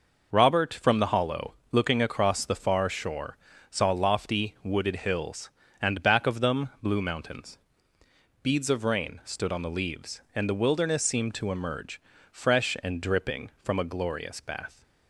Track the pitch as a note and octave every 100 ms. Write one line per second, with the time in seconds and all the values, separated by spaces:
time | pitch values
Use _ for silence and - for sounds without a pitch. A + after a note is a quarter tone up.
0 | _ _ _ G#2 B2+ E3 D#3+ - - A2
1 | G2+ F#2+ E2 D#2+ - _ _ A#2 A#2 A#2+
2 | A#2 - G2+ G2 - G2 - F#2+ F#2+ -
3 | F#2 D2+ D2 - - - - - G2 F2+
4 | G2 G#2 - G#2+ G#2 - G2 G2+ F#2+ F#2
5 | G2 F2 - - - _ _ _ G2+ G2
6 | G#2 A2+ C#3 A2+ B2 C3 C#3 - G#2+ G#2
7 | F2+ D#2+ - C2+ - - _ _ _ _
8 | _ _ _ _ B2+ C#3+ C3+ B2+ A2+ G#2+
9 | E2 - - - F#2 F2 E2+ F2 F2+ D2
10 | - - _ A2 G2+ G2 A#2+ D#3 D#3+ D#3
11 | - B2 A2+ - G#2 F#2 F2 D2 - -
12 | _ - _ - - B2 A#2+ - F#2 F2
13 | F#2 F#2+ - C2 - _ - F#2+ F2 F2+
14 | F2 D2+ E2 - - D2+ - - _ _